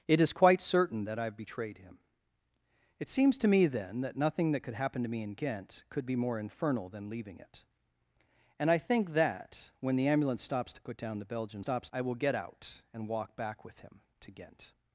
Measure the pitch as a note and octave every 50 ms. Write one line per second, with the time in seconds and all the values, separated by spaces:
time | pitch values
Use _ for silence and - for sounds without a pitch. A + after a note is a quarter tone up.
0 | _ - D#3 D#3 E3 - - - F#3 F3+ F#3 F#3 - - - F3+ F3+ D#3+ B2+ A2
1 | G2+ G#2 A2 A2+ A#2 A2+ G#2 A2 A2 - - - A2+ G#2+ G2+ G2+ F#2+ F2+ - _
2 | _ _ _ _ _ _ _ _ _ _ _ _ _ _ _ _ _ _ _ _
3 | D3+ - - C4 C4+ C#4 - - - G#3 G3 G3 F#3 D3+ B2+ A2 F#2+ F2+ G2+ B2
4 | C3 B2+ - C3+ D3 D#3 - - E3+ D#3+ D3 B2+ - C3+ A2+ G2+ C3+ C3+ - B2+
5 | A#2+ A2+ A#2 A2+ A2 G#2 G#2 - D3+ C#3 A2+ G2 F#2 - - - _ _ - D3
6 | B2+ B2 C3 B2 B2 B2 A#2 A2 G#2+ G#2 - - E3+ D3+ C3 A2+ F#2 F#2 G2+ G#2
7 | G2+ G#2 A2+ A#2 G#2+ G2+ E2+ - - _ - - _ _ _ _ _ _ _ _
8 | _ _ _ _ _ _ _ _ _ _ _ _ D3 D#3+ E3+ E3 - - A#3+ A#3
9 | G#3 E3+ D3+ D#3 D#3+ C3 A2 G#2+ - - - - - - _ _ - C3 C3 C3
10 | C3 C#3+ D3+ D3+ D3 C3+ B2 A2 - - C#3 B2+ A#2+ - - - _ - A2+ -
11 | A#2+ A2 G#2+ G#2 G2 - A#2+ A#2 A2+ G#2 A2 G2+ G2 - B2+ A#2+ - - - B2+
12 | B2+ B2+ B2 A#2 C#3+ C#3+ B2+ G#2+ F2+ - - _ - - - - _ _ - A2+
13 | A2 G#2+ A2+ A2 G#2 - _ - A2+ G#2+ G#2+ _ - F2+ - - - - - G2
14 | _ _ _ _ - - G2 - F2 - - - - - _ _ _ _